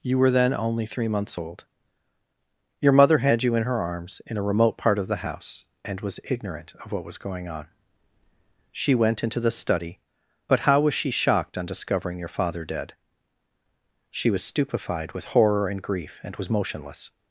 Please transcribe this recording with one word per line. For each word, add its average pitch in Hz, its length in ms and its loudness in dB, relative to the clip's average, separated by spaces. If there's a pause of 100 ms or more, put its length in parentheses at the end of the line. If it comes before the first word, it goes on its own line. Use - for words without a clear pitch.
"You 131 160 0
were 131 140 6
then 127 220 4
only 113 340 -2
three 113 200 -2
months 104 300 -2
old. 85 300 -8 (1120)
Your 143 140 6
mother 139 240 8
had 123 260 2
you 120 120 2
in 113 80 2
her 120 180 -2
arms 87 440 -6
in 110 120 -4
a 101 60 0
remote 104 340 4
part 104 200 2
of 98 120 -4
the 92 180 -4
house, - 400 -8 (180)
and 98 180 -6
was 101 240 -6
ignorant 87 500 -6 (100)
of - 60 -10
what 95 120 -4
was 87 140 -10
going 90 320 -8
on. 78 180 -8 (1040)
She - 220 0
went 113 300 2
into 113 160 -2
the 117 120 2
study, 85 480 -4 (480)
but 127 140 2
how 143 200 4
was 151 120 2
she - 160 -4
shocked 107 480 0
on 90 80 -2
discovering 90 540 -2
your 87 80 -8
father 85 360 -4
dead. 78 300 -6 (1160)
She - 180 0
was 101 140 0
stupefied 92 680 -4
with 92 120 -8
horror 104 420 4
and 98 140 -4
grief, 90 420 -6
and 98 120 -10
was 92 140 -6
motionless. 80 640 -4 (200)